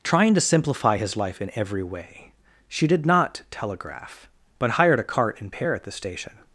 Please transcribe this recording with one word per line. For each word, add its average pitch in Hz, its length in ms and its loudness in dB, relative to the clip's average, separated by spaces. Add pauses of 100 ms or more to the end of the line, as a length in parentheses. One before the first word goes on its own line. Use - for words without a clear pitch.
Trying 214 300 4
to 185 80 4
simplify 135 560 2
his 101 220 -2
life 98 260 -4
in 98 120 -8
every 98 280 -4
way, 90 500 -12 (360)
she - 180 0
did 160 180 2
not 175 460 2
telegraph, - 760 -10 (300)
but 120 140 0
hired 165 280 4
a - 40 -4
cart - 360 0
and 101 120 -10
pair 139 240 -2
at 107 100 -6
the 98 80 -12
station. - 420 -12 (200)